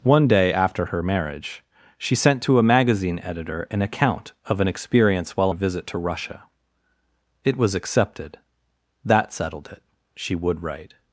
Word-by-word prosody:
One 145 +3 +6
day 95 -6 +5
after 95 -1 0
her 85 - -4
marriage 85 -6 -4 0.3
she - - -1
sent 140 0 +4
to 130 +1 +4
a 120 - +6
magazine 115 -7 +3
editor 85 -2 -8
an 100 -2 -2
account 100 - -1
of - - -1
an 100 - +2
experience 95 -2 +1
while 95 0 +3
a 95 - -1
visit 90 0 -4
to - - -7
Russia. 85 -1 -6 1.0
It 135 -1 +1
was 110 -6 +1
accepted. 95 - -2 0.7
That - - +3
settled - - -7
it. - - -19 0.3
She 95 - -5
would 85 -1 -3
write. 80 -2 -9
95 Hz, 160 wpm, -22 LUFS, 85-115 Hz, 1.0 s, One